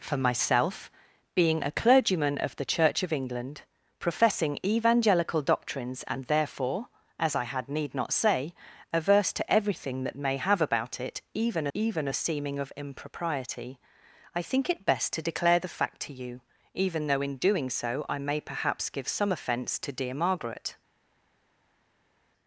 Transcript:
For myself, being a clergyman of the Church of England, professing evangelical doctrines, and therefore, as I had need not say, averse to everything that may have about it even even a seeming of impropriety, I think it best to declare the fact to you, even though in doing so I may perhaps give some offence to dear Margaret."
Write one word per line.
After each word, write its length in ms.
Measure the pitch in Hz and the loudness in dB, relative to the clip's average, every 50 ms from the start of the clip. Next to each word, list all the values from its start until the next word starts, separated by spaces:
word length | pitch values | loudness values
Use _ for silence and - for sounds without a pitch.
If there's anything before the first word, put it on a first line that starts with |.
For 160 | - - 147 | -2 -2 -2
myself, 720 | 135 131 123 123 - - - 131 120 131 180 - - - - _ - _ _ _ _ _ _ _ | 2 2 2 2 2 2 4 4 4 4 2 -2 -8 -16 -18 _ -20 _ _ _ _ _ _ _
being 280 | 185 170 160 160 160 - | 2 4 4 4 2 0
a 80 | 147 | -2
clergyman 680 | - - - 226 254 269 - - 190 165 147 143 143 - | -4 2 6 8 6 8 6 4 0 2 2 0 0 0
of 160 | - 143 - | -2 -4 -4
the 100 | - 139 | -6 -4
Church 380 | - - - 165 151 - - 190 | -2 2 4 4 4 4 2 -2
of 100 | 156 160 | -2 -2
England, 480 | 139 135 123 123 123 120 131 147 - - _ _ _ _ _ _ _ | -2 -2 -4 -4 -4 -4 -6 -10 -12 -18 _ _ _ _ _ _ _
professing 580 | - 175 - - 233 220 - - 180 147 147 - - | -4 -2 2 4 4 4 4 2 0 -2 -2 -2 -2
evangelical 760 | 202 220 233 214 233 233 240 220 220 185 170 165 - - 160 139 | 0 0 2 2 4 4 4 6 6 4 4 2 2 0 0 2
doctrines, 580 | 170 160 - - - - 139 120 123 131 - - | 2 2 2 0 -8 -6 -4 -4 -4 -6 -8 -6
and 180 | - 123 131 131 | -6 -6 -6 -2
therefore, 640 | - 151 156 151 - - - 131 127 147 202 247 _ _ _ _ _ _ - | 0 0 0 0 -2 -2 -4 -2 -2 -2 -4 -6 _ _ _ _ _ _ -2
as 160 | 165 156 - | -2 0 0
I 80 | 135 123 | 0 -2
had 260 | 113 - 131 120 - | 0 -4 -4 -4 -2
need 240 | 143 156 151 139 - | -2 -2 -2 -2 -2
not 180 | 139 120 - | -2 -2 -2
say, 440 | - - - 214 180 131 139 175 - - - - - - - _ | -2 2 2 2 2 2 -2 -6 -10 -16 -20 -20 -20 -20 -8 _
averse 400 | - 165 160 196 202 202 190 - - | -2 0 4 6 6 6 6 2 -2
to 200 | - - - - | -4 0 2 2
everything 500 | 214 202 202 185 - - 139 127 131 131 | 2 4 2 -4 -2 -4 -6 -4 -2 -4
that 100 | 131 - | -4 -4
may 220 | 135 147 139 135 | -4 -4 -2 -2
have 220 | 135 - 180 208 170 | -2 2 0 2 2
about 400 | 160 - 120 113 117 123 - - | 2 2 2 0 0 -4 -6 -6
it 220 | 123 120 _ - _ _ _ | -6 -6 _ -10 _ _ _
even 320 | 214 226 233 190 170 147 143 - | -2 -2 0 0 0 -2 -2 -2
even 340 | 214 220 226 196 170 143 139 | 0 -2 0 0 -2 -2 -2
a 60 | 131 | -2
seeming 440 | - - 185 160 147 143 143 139 139 | -2 -2 -2 -2 -2 -2 -2 -2 -4
of 140 | 139 - - | -4 -6 -6
impropriety, 1000 | - 147 139 135 - - - - - 175 170 156 135 127 - - 123 117 123 135 _ _ _ _ _ _ - - - - - _ | -10 -10 -10 -10 -12 -14 -14 -8 -6 -4 -2 -2 -4 -4 -6 -8 -8 -8 -10 -10 _ _ _ _ _ _ -20 -20 -20 -20 -6 _
I 80 | 180 | -6
think 260 | 175 - - 262 262 - | -2 0 0 0 2 0
it 160 | 339 - - | -2 0 2
best 280 | - 135 123 - - - | 2 2 2 0 -4 -6
to 80 | - | -4
declare 380 | 151 170 - - 175 170 175 175 | -4 -4 -2 2 4 4 4 4
the 80 | - 175 | 2 -4
fact 340 | - - 143 - _ _ | -2 -2 -2 -2 _ _
to 120 | - - 139 | -12 -12 -10
you, 260 | 127 127 123 123 127 _ _ _ _ _ _ _ | -8 -8 -8 -8 -10 _ _ _ _ _ _ _
even 320 | - 190 185 160 156 151 | -2 -2 0 0 -2 0
though 160 | 147 139 139 | 2 2 2
in 140 | 143 143 139 | 2 -2 -2
doing 340 | 131 - 190 214 170 131 131 | 0 2 2 2 2 0 -2
so 340 | - - - 117 120 143 - - | -4 -4 -2 -2 -2 -2 -2 -4
I 100 | 147 143 | -4 -4
may 220 | 139 143 147 151 | -2 -2 -2 -4
perhaps 500 | _ - 139 123 147 151 - - - - | _ -6 -8 -2 -2 -2 -2 -2 -8 -8
give 180 | - 139 127 - | -8 -6 -6 -6
some 240 | - - 208 202 | -2 -2 0 0
offence 460 | 185 - - - 120 123 123 - - - | 0 -2 -2 -2 -2 -2 -2 -6 -6 -6
to 140 | - - | -6 -8
dear 220 | 131 - 131 123 127 | -6 -4 -6 -4 -2
Margaret." 640 | 143 165 185 185 175 - 117 110 - _ - - _ _ _ _ _ _ _ _ _ _ _ _ _ _ _ _ _ _ _ _ _ _ _ _ _ _ _ _ _ _ _ _ _ _ | -2 0 -2 -2 -2 -4 -8 -8 -8 _ -12 -14 _ _ _ _ _ _ _ _ _ _ _ _ _ _ _ _ _ _ _ _ _ _ _ _ _ _ _ _ _ _ _ _ _ _